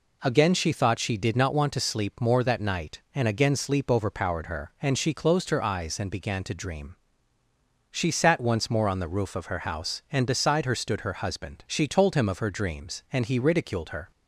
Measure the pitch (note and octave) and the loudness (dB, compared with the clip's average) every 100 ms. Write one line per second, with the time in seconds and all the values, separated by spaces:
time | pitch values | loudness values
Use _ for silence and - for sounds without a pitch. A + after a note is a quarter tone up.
0 | _ _ C#3 B2 D#3+ F#3 E3 - A#2+ A2+ | _ _ 2 6 6 4 0 2 2 2
1 | - A2+ A2+ A2+ C3 C#3+ D3 C3+ - A2+ | -2 0 0 2 2 2 0 -2 -4 -2
2 | G2+ - A#2 B2+ A#2+ A2+ G#2 F2+ D#2+ - | -4 0 2 2 2 0 -2 -2 -6 -14
3 | _ C#3+ A2+ G2+ C#3+ C#3 - C#3+ - A#2+ | _ 0 0 2 2 2 0 -2 2 2
4 | G2+ - F#2+ E2+ D#2 D#2+ C#2+ _ C#3+ C3 | 0 -2 -2 -2 -4 -8 -8 _ 0 2
5 | E3 - D#3+ F3+ - C#3+ G#2+ F#2 D#2+ - | 0 0 2 2 0 -2 0 -2 -4 -4
6 | G2 G2 G#2+ F#2+ F2+ E2+ F#2 D2+ D2 - | -4 -4 -4 -4 -4 -6 -6 -8 -12 -16
7 | _ _ _ _ _ _ _ _ _ - | _ _ _ _ _ _ _ _ _ -2
8 | F3 - E3 E3 A#2+ A2+ - A2+ G#2 F#2 | 0 4 4 4 2 2 2 2 2 0
9 | E2+ F#2+ F#2+ F#2+ - F2+ F#2 D#2+ E2+ - | -2 -2 -2 -4 -6 -6 -4 -6 -6 -8
10 | _ C#3 B2 B2 D#3 D3 C3 A#2 - G#2+ | _ -2 0 2 2 0 0 -2 -2 -2
11 | G2+ F#2 F#2+ - D2 C#2+ - - D3+ - | -4 -4 -4 -6 -12 -14 -6 -2 2 4
12 | G3 D3+ G#2 F2+ A2 - G2 D2 F#2 - | 4 4 0 0 -4 -2 -4 -4 -10 -14
13 | _ C3 A#2 B2+ C3+ E3+ - F2+ D#2 E2 | _ -4 0 2 2 0 -2 -6 -6 -10
14 | E2+ _ | -10 _